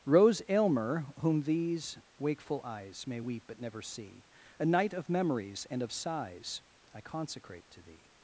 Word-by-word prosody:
Rose 185 +9 +9
Aylmer, 165 - +4
whom 155 -1 +4
these 165 +1 0 0.2
wakeful 145 0 -2
eyes 100 -6 -9
May 125 -3 -5
weep, 120 -1 -6
but 115 +1 -13
never 115 -2 -8
see, - - -11 0.3
A 150 - 0
night 180 +4 +5
of 180 -1 -6
memories 125 - 0
and 125 0 -3
of 120 - -4
sighs 150 - -4 0.3
I 105 - -14
consecrate 160 +5 -9
to - - -19
thee." - - -23
150 Hz, 160 wpm, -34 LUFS, 115-170 Hz, 0.3 s, Rose